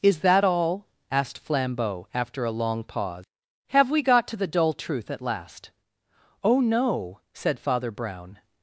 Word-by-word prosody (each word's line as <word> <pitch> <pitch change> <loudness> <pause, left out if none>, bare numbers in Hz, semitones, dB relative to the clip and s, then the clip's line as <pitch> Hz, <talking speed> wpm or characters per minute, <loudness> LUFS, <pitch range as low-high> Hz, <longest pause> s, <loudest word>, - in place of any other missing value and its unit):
"Is 200 -5 +5
that 190 +1 +6
all?" 180 +1 +1 0.2
asked 135 -1 -1
Flambeau 120 - -2
after 125 +1 -3
a 115 - 0
long 115 0 -2
pause. 90 -4 -6 0.4
"Have 275 0 +5
we 310 0 +3
got 245 -3 +5
to 225 - -6
the 195 -1 -1
dull 160 -1 +2
truth 130 -8 -6
at - - -6
last?" - - -6 0.7
"Oh, 245 +5 +5
no," 225 - 0
said - - -2
Father 125 -1 -1
Brown. 95 -4 -9
140 Hz, 160 wpm, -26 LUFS, -, 0.7 s, that